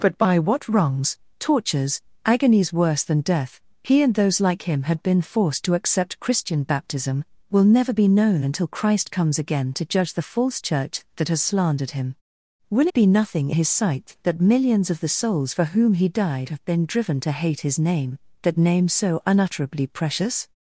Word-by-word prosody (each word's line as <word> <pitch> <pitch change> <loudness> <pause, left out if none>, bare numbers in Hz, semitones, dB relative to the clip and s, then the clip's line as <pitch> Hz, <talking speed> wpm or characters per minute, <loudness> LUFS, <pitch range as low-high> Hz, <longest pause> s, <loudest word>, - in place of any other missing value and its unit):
But 195 - +2
by 180 -2 +4
what 255 - -1
wrongs, 150 -10 0 0.2
tortures, 150 - 0 0.2
agonies 225 -7 +4
worse 165 -4 +1
than 155 -2 0
death, 145 -5 -3 0.2
he 270 +3 +4
and 255 -7 +2
those 200 -3 +2
like 185 0 0
him 150 -6 -2
had 165 +2 -3
been 185 -1 +2
forced 170 - -1
to 175 - +2
accept 180 +1 -1
Christian 205 - -1
baptism, 140 -1 -3 0.3
will 200 -1 +5
never 245 +5 +5
be 210 -1 +3
known 195 -5 +4
until 140 +6 -2
Christ 210 +4 -1
comes 160 -5 0
again 145 -4 -3
to 165 - -4
judge 180 -1 -1
the 170 - -3
false 245 - -2
Church 140 -3 -4
that 160 0 -2
has 160 -3 +1
slandered 155 -9 0
him. 130 -1 -6 0.6
Will 275 +9 +3
be 230 - +4
nothing 190 -8 +2
his 160 0 +1
sight 170 - -1
that 175 -1 -2
millions 215 -2 +3
of 160 - -5
the 160 - -3
souls 160 - -1
for 175 - 0
whom 215 +7 +2
he 185 +1 +2
died 160 - -3
have 150 -3 -10
been 170 -1 -1
driven 165 - -2
to 155 - -2
hate 150 0 -3
his 145 +1 -1
Name 145 -5 -2 0.2
that 170 -1 0
Name 175 +1 +3
so 170 -2 +1
unutterably 160 -8 0
precious? 170 - -3
175 Hz, 185 wpm, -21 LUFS, 150-205 Hz, 0.6 s, will